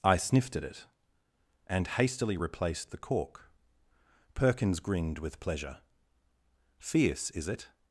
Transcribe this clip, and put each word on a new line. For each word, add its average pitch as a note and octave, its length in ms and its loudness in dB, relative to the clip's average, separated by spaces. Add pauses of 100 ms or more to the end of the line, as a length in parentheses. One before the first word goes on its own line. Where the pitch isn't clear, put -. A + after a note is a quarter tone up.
I F#2+ 140 8
sniffed B2+ 380 2
at D2+ 80 -2
it, - 240 -12 (800)
and F#2 200 0
hastily B2 500 0
replaced E2+ 560 -4
the E2+ 60 -10
cork. - 540 -6 (800)
Perkins A2+ 460 2
grinned E2 400 -2
with D#2 200 -8
pleasure. D2 420 -6 (960)
"Fierce, - 540 0
is D#2+ 160 -6
it?" - 220 -8 (220)